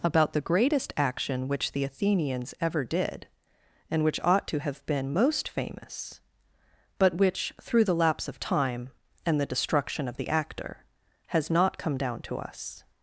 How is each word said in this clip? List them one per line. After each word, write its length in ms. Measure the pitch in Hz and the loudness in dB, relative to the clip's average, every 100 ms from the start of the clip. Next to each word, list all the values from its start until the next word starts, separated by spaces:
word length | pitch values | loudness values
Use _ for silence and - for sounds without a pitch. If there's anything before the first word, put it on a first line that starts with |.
"About 300 | 170 160 156 | 4 4 4
the 80 | - | 2
greatest 520 | - 175 269 285 - - | 2 4 4 2 0 -2
action 500 | 135 - - 127 131 | -2 -2 -4 -2 -2
which 240 | 139 - | -2 -2
the 120 | 143 | -2
Athenians 680 | 135 - 196 196 147 127 123 - | -4 0 2 2 2 -2 -6 -2
ever 240 | 165 165 | -2 0
did, 440 | 127 175 - - - _ _ _ _ _ _ | 0 0 -2 -4 -14 _ _ _ _ _ _
and 140 | 160 | 2
which 160 | 156 - | 2 2
ought 260 | 180 196 - | 2 2 0
to 120 | 147 | -4
have 260 | 139 135 | -4 -6
been 300 | - 143 135 | -2 -2 0
most 360 | 151 262 302 - | 2 2 0 -4
famous, 720 | - 123 - - - - - _ _ _ _ _ _ _ _ | -4 -6 -8 -14 -14 -14 -16 _ _ _ _ _ _ _ _
but 160 | 190 | 2
which, 380 | 170 196 - - - | 4 0 2 -10 -10
through 240 | - 233 | 0 2
the 100 | 196 | 4
lapse 340 | 170 165 - - | 4 2 0 -8
of 100 | - | -8
time 520 | - 170 131 120 127 _ _ _ | -2 0 0 -2 -8 _ _ _
and 140 | - 151 | 0 0
the 40 | |
destruction 640 | 143 - - 151 - - 131 | 0 -2 0 0 0 -4 -4
of 100 | 120 | -4
the 120 | - | -2
actor, 560 | 156 151 - - - _ _ _ _ _ | -2 -2 -8 -10 -12 _ _ _ _ _
has 240 | 165 - | -2 2
not 260 | 165 185 - | 2 2 0
come 200 | - 135 | -4 -2
down 240 | 131 120 | -2 -6
to 140 | - 120 | -6 -6
us." 460 | - - - - _ _ | -6 -12 -14 -14 _ _